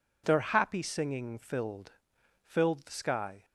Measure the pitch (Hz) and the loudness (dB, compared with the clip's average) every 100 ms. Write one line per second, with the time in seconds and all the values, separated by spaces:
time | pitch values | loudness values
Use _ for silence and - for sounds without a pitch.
0 | _ _ - 156 - 214 208 190 - - | _ _ 2 2 4 2 2 -2 -4 -4
1 | 147 135 120 113 - 131 110 101 98 _ | -2 -2 -6 -10 -4 -4 -4 -6 -14 _
2 | _ _ _ _ _ 170 165 147 - - | _ _ _ _ _ 2 2 2 -8 -6
3 | - 120 101 98 _ | -2 -2 -2 -10 _